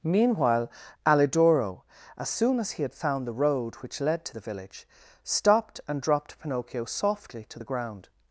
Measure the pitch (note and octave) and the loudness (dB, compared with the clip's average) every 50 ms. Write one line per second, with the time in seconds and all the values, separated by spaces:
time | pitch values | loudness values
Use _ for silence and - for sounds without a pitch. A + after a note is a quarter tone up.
0 | - D#3 F3+ G#3 A#3 B3 A3+ D#3+ D3 B2 A#2 A#2+ A#2 - - - - - - _ | -2 0 2 2 2 2 2 2 2 2 2 2 0 -4 -8 -20 -20 -20 -20 _
1 | _ D#3 D3+ D3 C#3+ C#3 C#3+ E3 E3 E3 D#3+ C#3+ A2+ F#2+ F#2 - _ _ - - | _ 4 4 6 4 4 4 4 6 6 6 4 2 -2 -6 -10 _ _ -20 -20
2 | - - - - - - - - A3 B3+ C4 A#3+ G#3+ - - - D3 C3+ - - | -20 -20 -12 -10 -8 -8 -2 0 0 0 2 0 -2 -6 -4 -4 -4 -4 -4 -4
3 | - D3+ C#3 C3+ B2+ A#2+ A2 A#2+ C#3+ D3 C#3+ C3 A#2+ A#2 - - - A#2 - - | -2 -2 -2 -2 -4 -6 -2 0 2 2 2 0 -2 -4 -8 -10 -14 -12 -6 -2
4 | C#3 D3+ E3 E3+ _ - - A2 - A#2 G#2 G2 F#2+ - - - - _ _ _ | -2 -2 -2 -2 _ -10 -12 -10 -8 -8 -8 -8 -10 -14 -18 -20 -20 _ _ _
5 | - - - _ _ - - - - G#3 G#3 A3+ A3 - _ - - - D3 C#3+ | -20 -20 -20 _ _ -6 -6 2 4 4 4 4 2 -6 _ -14 -8 -6 -6 -4
6 | C3 D#3+ D3+ D3 - - - _ - D#3 C3+ B2 A#2+ - - B2 A#2 - - - | 0 0 0 0 0 -10 -20 _ -6 -4 -4 -4 -4 -4 -6 -6 -6 -6 -6 -2
7 | - G3+ G#3 - - - - A#2 G#2+ _ - A#2+ G#2+ - C3 B2 A#2+ A2+ G#2+ G2 | -2 -2 -2 -4 -10 -14 -14 -14 -14 _ -14 -14 -8 -6 -6 -6 -6 -6 -10 -14
8 | - _ _ _ _ _ | -16 _ _ _ _ _